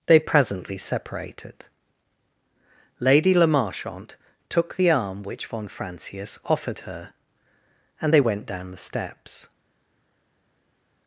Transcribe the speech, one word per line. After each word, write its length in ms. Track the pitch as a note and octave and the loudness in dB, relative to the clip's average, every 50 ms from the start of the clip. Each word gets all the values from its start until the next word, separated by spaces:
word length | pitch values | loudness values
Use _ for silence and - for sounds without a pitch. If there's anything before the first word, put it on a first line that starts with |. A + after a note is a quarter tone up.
| _ | _
They 120 | - E3 D#3 | 6 6 6
presently 580 | D#3+ - - D3+ C3 - G#2 F#2 - - G2 | 6 4 4 4 4 4 -2 -8 -6 -8 -10
separated. 880 | F#2+ - - B2+ A2 _ - F#2+ F2+ F2 F2+ F2+ - - G#2+ - _ - _ _ _ _ _ _ _ _ _ _ _ _ _ _ _ _ _ _ _ _ _ _ _ _ _ _ _ | -10 -6 -4 -6 -6 _ -8 -10 -8 -10 -10 -12 -16 -18 -18 -18 _ -20 _ _ _ _ _ _ _ _ _ _ _ _ _ _ _ _ _ _ _ _ _ _ _ _ _ _ _
Lady 340 | B2 B2+ C#3 D3+ D#3 F#3 F#3 | 4 4 4 6 6 4 4
Le 140 | F3 E3+ | 6 4
Marchant 680 | D#3+ D#3 C#3 A2+ F#2+ F#2 - - G#2 F2+ F#2 G2+ - - _ _ _ _ _ _ _ | 6 4 2 2 0 -4 -8 -10 -10 -10 -10 -14 -16 -20 _ _ _ _ _ _ _
took 260 | - E3+ E3 - - | -2 -2 -2 -2 -2
the 140 | - F#3 F3 | 0 2 4
arm 320 | D#3+ B2+ G#2 G2 F#2+ G2+ | 4 2 0 -2 -6 -8
which 240 | G2 G2 A#2 B2+ | -8 -10 -10 -10
von 260 | - - - A2+ G#2+ G2 | -10 -8 -8 -8 -8 -8
Francius 720 | - - A2 F#2 F2+ F2 - - - G2 G2+ - - - _ | -8 -8 -10 -8 -8 -12 -14 -12 -10 -10 -10 -10 -12 -14 _
offered 360 | - D#3+ - - B2+ A2 - | 0 0 0 0 -8 -8 -8
her, 320 | - G#2 F2 E2+ F2 - _ _ _ _ _ _ _ _ _ _ _ _ _ _ _ _ _ _ | -10 -10 -10 -12 -12 -16 _ _ _ _ _ _ _ _ _ _ _ _ _ _ _ _ _ _
and 140 | - D3+ | 2 4
they 80 | D#3 | 6
went 280 | D3 C3 A#2+ G#2 G#2 - | 6 6 4 0 -2 -4
down 260 | A2+ G2+ F#2 F#2 F#2 | -8 -8 -8 -8 -10
the 60 | F#2 | -12
steps. 680 | - - - - A#2+ F#2+ F2+ - _ _ - - - - _ _ _ _ _ _ _ _ _ _ _ _ _ _ _ _ _ _ _ _ _ _ _ _ _ _ _ _ _ _ _ _ | -12 -14 -8 -6 -6 -6 -6 -10 _ _ -16 -16 -16 -18 _ _ _ _ _ _ _ _ _ _ _ _ _ _ _ _ _ _ _ _ _ _ _ _ _ _ _ _ _ _ _ _